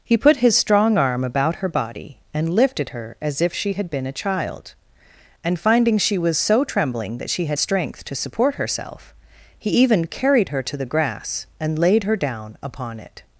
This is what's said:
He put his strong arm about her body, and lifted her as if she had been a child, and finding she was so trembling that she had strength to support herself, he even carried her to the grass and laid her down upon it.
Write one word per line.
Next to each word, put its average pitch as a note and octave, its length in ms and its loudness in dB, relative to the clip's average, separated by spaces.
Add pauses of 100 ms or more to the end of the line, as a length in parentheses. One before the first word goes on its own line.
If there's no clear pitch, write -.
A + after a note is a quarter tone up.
He A3+ 140 2
put C#4 200 6
his A#3 200 4
strong G#3+ 400 4
arm B2+ 260 2
about C3+ 340 0
her F#3+ 120 -4
body, A#2 480 -4 (160)
and D#3+ 220 0
lifted A3 340 2
her A2+ 320 -8
as D3 200 -2
if E3+ 120 2
she G3+ 200 -4
had F3+ 160 -4
been C3 160 -4
a C3 60 -4
child, E3 640 -6 (680)
and F3 160 0
finding A3+ 380 4
she G3+ 200 0
was E3 200 2
so A3+ 260 2
trembling A#2+ 540 -2
that B2 120 -8
she - 160 -2
had D3 140 -2
strength - 460 -4
to C#3 100 -8
support B3 420 -2
herself, - 580 -8 (440)
he G#3+ 120 -2
even A3+ 360 4
carried C4 420 2
her C#3 140 -4
to - 140 -8
the C3+ 100 -4
grass C3+ 600 -4 (120)
and D#3 200 -2
laid F#3+ 260 4
her G#3+ 120 0
down A2 460 -6
upon A#2 360 -8
it. - 240 -18 (160)